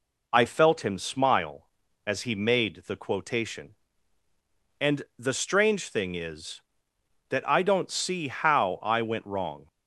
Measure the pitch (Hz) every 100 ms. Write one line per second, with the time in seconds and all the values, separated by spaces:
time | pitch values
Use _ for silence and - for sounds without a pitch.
0 | _ _ _ 120 120 - 160 160 110 95
1 | - 131 135 107 78 71 _ _ _ _
2 | - 101 123 101 107 123 107 82 - 98
3 | - 101 - 120 113 - 73 _ _ _
4 | _ _ _ _ _ _ _ _ 143 143
5 | - - 123 123 - 190 214 202 - 120
6 | 92 87 85 78 - - _ _ _ _
7 | _ _ _ 131 - 156 190 190 - -
8 | - 185 143 - 160 143 98 90 107 113
9 | 113 113 104 98 85 71 73 _